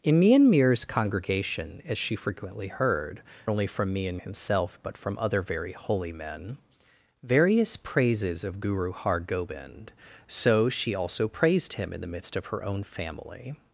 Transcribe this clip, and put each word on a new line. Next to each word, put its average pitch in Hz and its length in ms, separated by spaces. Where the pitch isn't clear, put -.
In 160 160
Mian 254 300
Mir's 131 340
congregation, 98 1000
as 127 100
she - 200
frequently 98 540
heard, 87 520
only 104 180
from 98 280
Mian 92 240
Himself 92 680
but 98 140
from 101 220
other 101 240
very 87 320
holy 90 400
men, 78 420
various 180 540
praises 107 720
of 95 160
Guru 95 320
Har 87 260
Gobind, 82 720
so 113 420
she - 240
also 95 340
praised 165 460
him 87 180
in 87 80
the 87 80
midst 85 300
of - 80
her - 180
own 101 200
family. 87 680